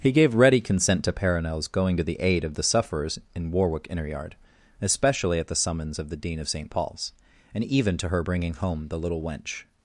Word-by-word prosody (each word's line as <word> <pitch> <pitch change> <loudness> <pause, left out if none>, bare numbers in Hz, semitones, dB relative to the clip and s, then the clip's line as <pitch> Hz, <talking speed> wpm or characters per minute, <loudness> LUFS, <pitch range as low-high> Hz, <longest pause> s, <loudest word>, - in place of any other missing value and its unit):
He 135 - +5
gave 155 -2 +6
ready 130 +2 +8
consent 95 -3 +2
to 90 - 0
Perronel's 80 -5 -1
going 95 -2 +1
to 85 - 0
the 85 0 -5
aid 90 -2 +2
of 80 -2 -5
the - - -5
sufferers 80 -9 +1 0.2
in 85 -2 -5
Warwick 85 -4 0
Inner 80 -4 -6
Yard, 75 -2 -9 0.5
especially 100 -2 +3
at 80 - -2
the - - -7
summons 80 -3 -1
of 75 - -7
the 85 - -8
Dean 80 +1 -6
of 75 -2 -5
Saint 75 -1 -4
Paul's, - - -4 0.4
and 110 - -2
even 120 -9 +1
to - - -3
her 90 -2 0
bringing 85 -1 -2
home 80 -6 -4
the 80 - -5
little 85 -1 -3
wench. 80 -3 -7
85 Hz, 220 wpm, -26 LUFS, 80-95 Hz, 0.5 s, ready